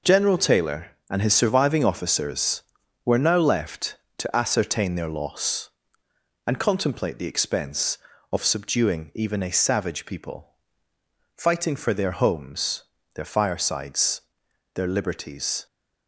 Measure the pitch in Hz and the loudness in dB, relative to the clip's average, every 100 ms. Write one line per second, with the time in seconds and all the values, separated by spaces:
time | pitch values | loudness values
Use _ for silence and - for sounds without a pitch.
0 | - 196 202 180 - 110 80 73 87 _ | 6 6 6 2 4 4 4 -4 -10 _
1 | _ 98 107 - 117 127 143 156 117 87 | _ 0 2 4 4 4 4 4 2 0
2 | 85 - 73 69 - - _ _ _ _ | -2 -2 -2 -4 -4 -4 _ _ _ _
3 | - 120 151 175 156 92 76 - - - | 0 2 4 4 4 2 -2 -8 -10 -10
4 | _ - - 117 117 - 104 - 95 87 | _ -8 -2 -2 0 0 0 0 0 0
5 | 82 78 73 - - - - _ _ _ | -2 -4 -6 -6 -6 -6 -10 _ _ _
6 | _ _ _ _ - 127 - 190 151 117 | _ _ _ _ -4 0 0 2 -2 -2
7 | 92 58 87 - - 101 69 71 - - | -6 -4 -6 -4 -2 -2 -2 -4 -4 -6
8 | - - _ 98 - 107 104 120 110 82 | -12 -20 _ -2 -2 -2 -2 0 2 0
9 | 78 - 110 101 92 - - 120 92 78 | -6 -4 -2 -2 -2 0 2 2 0 -6
10 | - 90 - - - _ _ _ _ _ | -8 -10 -8 -12 -16 _ _ _ _ _
11 | _ _ _ - 170 170 165 143 - 98 | _ _ _ -2 0 0 -2 0 0 0
12 | 95 87 120 82 69 73 - - _ _ | 0 2 2 2 -6 -6 -6 -6 _ _
13 | _ - 80 107 101 87 - 71 71 - | _ -10 -4 0 0 0 -2 -4 -6 -2
14 | - - _ _ _ _ _ - 92 95 | -2 -2 _ _ _ _ _ -4 0 0
15 | 87 80 - 71 - - - _ _ _ | -2 -6 -10 -8 -6 -6 -10 _ _ _